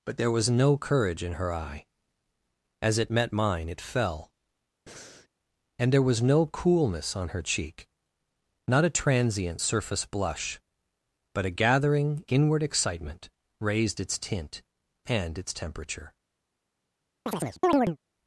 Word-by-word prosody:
But -, -, -8 dB
there 120 Hz, 0 st, +1 dB
was 115 Hz, 0 st, +2 dB
no 135 Hz, +4 st, +5 dB
courage 105 Hz, -, 0 dB
in 90 Hz, -1 st, -5 dB
her 90 Hz, -1 st, -4 dB
eye; 75 Hz, -2 st, -9 dB, 1.0 s
as 110 Hz, +1 st, +2 dB
it 115 Hz, 0 st, 0 dB
met 115 Hz, -1 st, +1 dB
mine, 100 Hz, -7 st, -1 dB
it 90 Hz, -, -10 dB
fell; -, -, -3 dB, 1.5 s
and 125 Hz, +2 st, +2 dB
there 135 Hz, -1 st, +7 dB
was 125 Hz, -3 st, +2 dB
no 145 Hz, +6 st, +5 dB
coolness 150 Hz, -, +1 dB
on 90 Hz, -4 st, -5 dB
her -, -, -6 dB
cheek, -, -, -4 dB, 0.8 s
not 130 Hz, +6 st, +5 dB
a 175 Hz, -, +5 dB
transient 115 Hz, -, +1 dB
surface -, -, -1 dB
blush, -, -, -4 dB, 0.8 s
but 100 Hz, -1 st, -1 dB
a -, -, -2 dB
gathering 145 Hz, -, +2 dB
inward 150 Hz, +4 st, +3 dB
excitement 85 Hz, -, -2 dB, 0.3 s
raised 105 Hz, -1 st, 0 dB
its 95 Hz, -, -2 dB
tint 85 Hz, -9 st, -8 dB, 0.4 s
and 80 Hz, 0 st, -2 dB
its 95 Hz, +2 st, -6 dB
temperature. -, -, -10 dB
115 Hz, 125 wpm, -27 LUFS, 90-140 Hz, 1.5 s, there